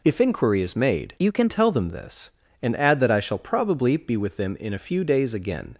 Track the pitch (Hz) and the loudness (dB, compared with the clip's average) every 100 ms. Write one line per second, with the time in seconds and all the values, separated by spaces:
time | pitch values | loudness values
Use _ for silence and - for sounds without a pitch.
0 | 160 - 254 - 120 98 90 110 131 85 | 0 4 2 4 2 2 0 0 0 0
1 | 50 - 196 226 233 - 226 143 87 80 | -4 -2 0 2 0 2 2 2 -2 -6
2 | - - - _ _ _ 123 110 143 147 | -12 -16 -18 _ _ _ -4 2 2 4
3 | 123 107 - 101 - - 214 156 123 151 | 4 2 0 -8 -2 -2 0 0 0 0
4 | - 110 101 - 95 98 107 98 - 180 | -2 -2 -2 -4 -6 -4 -6 -8 -4 -4
5 | 165 135 135 110 95 82 50 | 0 0 0 -4 -6 -8 -8